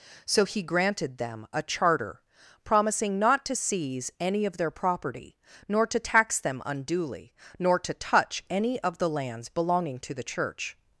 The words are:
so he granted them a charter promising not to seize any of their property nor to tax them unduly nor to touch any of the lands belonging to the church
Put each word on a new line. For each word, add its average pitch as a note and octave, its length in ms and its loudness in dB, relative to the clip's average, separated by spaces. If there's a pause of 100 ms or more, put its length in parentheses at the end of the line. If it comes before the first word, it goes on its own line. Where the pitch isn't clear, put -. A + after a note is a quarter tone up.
(240)
so G#3 200 4
he G3 180 -6
granted E3+ 540 0
them A2+ 360 -6
a D#3 80 0
charter D#3 600 0 (420)
promising G#3 560 2
not A#3+ 260 4
to C4 100 -4
seize C3+ 640 -2
any G3 260 0
of F#3+ 120 -4
their D#3+ 140 0
property - 680 -4 (300)
nor G#3+ 200 2
to A3+ 120 -2
tax A3 400 2
them C3 260 -2
unduly C#3 680 -4 (260)
nor F3+ 200 4
to - 140 -6
touch - 560 2
any A3+ 320 -2
of F3 160 -2
the F3 120 0
lands B2+ 400 -4
belonging E3+ 500 0
to - 140 -10
the B2 100 -6
church - 540 -6 (240)